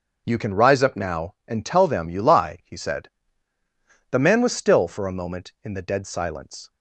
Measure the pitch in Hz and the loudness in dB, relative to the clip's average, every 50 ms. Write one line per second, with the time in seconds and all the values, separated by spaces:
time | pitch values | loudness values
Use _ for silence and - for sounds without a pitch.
0 | _ _ _ _ _ - 117 110 - 110 95 95 117 131 143 123 135 131 - 101 | _ _ _ _ _ -4 -4 -2 -2 -4 2 4 6 6 6 6 4 0 0 -2
1 | 101 92 87 80 82 95 _ _ _ - 117 110 107 - - 180 190 165 120 90 | -4 -4 -4 -6 -6 -8 _ _ _ -8 -8 -8 -6 0 2 2 2 4 0 -4
2 | 82 82 85 95 104 143 170 117 82 78 - - _ _ 92 82 - - 73 71 | -4 -6 -6 0 2 4 4 4 2 -2 -10 -16 _ _ -16 -10 -8 -8 -8 -8
3 | - _ _ _ _ _ _ _ _ _ _ _ _ _ _ _ _ _ _ _ | -10 _ _ _ _ _ _ _ _ _ _ _ _ _ _ _ _ _ _ _
4 | _ _ - 127 135 165 214 233 240 240 - - _ 214 180 123 92 82 - - | _ _ -2 2 4 4 4 4 2 -2 -2 -2 _ 4 4 4 4 0 -4 -8
5 | 98 95 92 92 87 87 90 90 92 - _ _ _ 110 101 95 90 - 98 101 | -8 -6 -6 -6 -8 -8 -8 -10 -12 -14 _ _ _ -10 -10 -10 -6 -4 -6 -6
6 | 98 - - 98 87 85 76 69 67 _ - - - _ _ _ | -6 -8 -6 -6 -6 -6 -6 -10 -14 _ -20 -20 -20 _ _ _